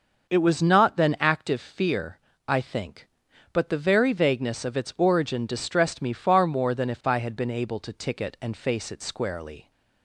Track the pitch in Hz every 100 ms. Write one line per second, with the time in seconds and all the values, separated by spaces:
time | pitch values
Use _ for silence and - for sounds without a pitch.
0 | _ _ _ 180 165 160 165 190 214 -
1 | 156 - 156 156 - 131 - - 185 113
2 | 82 - _ _ - 135 - 120 92 -
3 | - _ _ _ _ 170 165 156 160 202
4 | 262 190 151 127 123 113 127 127 123 -
5 | 185 175 143 123 117 120 - 175 165 -
6 | 131 117 - 185 175 139 127 123 123 120
7 | 131 123 117 110 120 117 117 110 - -
8 | - - 101 - 117 110 135 117 - -
9 | - - 110 85 78 76 _ _ _ _